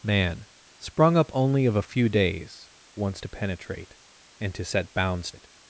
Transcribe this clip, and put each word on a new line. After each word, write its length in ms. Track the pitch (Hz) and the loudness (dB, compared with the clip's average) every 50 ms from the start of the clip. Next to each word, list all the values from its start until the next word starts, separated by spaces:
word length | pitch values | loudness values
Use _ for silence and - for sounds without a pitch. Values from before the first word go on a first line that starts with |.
| - | 0
Man, 440 | 110 104 101 92 87 69 67 - - _ _ _ - - | 2 2 2 2 2 -2 -6 -12 -20 _ _ _ -20 -20
sprung 380 | - - - - - 156 165 170 | -18 -18 -8 2 4 4 6 6
up 160 | 170 156 - - | 4 2 2 0
only 340 | 131 131 135 139 139 131 | 0 2 2 2 4 2
of 80 | 120 104 | 4 2
a 80 | 104 - | 2 -2
few 260 | - - 127 120 110 | 0 0 2 2 4
days, 640 | 104 104 98 85 90 85 87 - - - - - - - - - - | 4 4 2 2 0 -4 -10 -14 -18 -20 -20 -20 -20 -20 -20 -16 -8
wants 260 | 104 101 98 98 - | -4 -4 -4 -4 -6
to 80 | - - | -12 -12
penetrate, 680 | - - 107 98 90 - - - - - - - - - - - - - - - - - | -8 -6 -6 -6 -6 -8 -10 -12 -12 -12 -12 -18 -20 -20 -20 -20 -20 -20 -20 -20 -12 -8
and 140 | 110 98 90 | -8 -6 -6
to 100 | - 90 | -6 -8
set 300 | - - 98 90 - _ | -4 -2 -4 -4 -2 _
bounds 360 | 98 95 92 92 87 87 - | -2 0 0 -2 -4 -6 -10
it. 180 | - - - - _ - - | -14 -16 -20 -20 _ -20 -20